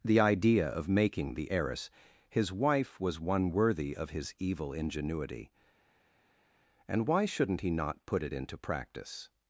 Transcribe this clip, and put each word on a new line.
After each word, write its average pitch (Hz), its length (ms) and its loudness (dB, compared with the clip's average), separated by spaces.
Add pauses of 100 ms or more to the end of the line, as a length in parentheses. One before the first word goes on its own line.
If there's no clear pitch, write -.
The 110 160 6
idea 107 480 6
of 71 200 -4
making 95 460 2
the 73 180 -6
heiress 71 400 -2 (380)
his 98 240 0
wife 135 480 0
was 87 180 0
one 92 320 2
worthy 82 460 2
of 78 140 -6
his 73 280 -8
evil 82 340 -4
ingenuity, 76 760 -4 (1400)
and 110 200 0
why 180 180 2
shouldn't 98 360 0
he 92 100 -2
not 78 360 -2
put 87 160 -2
it 73 120 -6
into 67 260 -8
practice? - 720 -8 (200)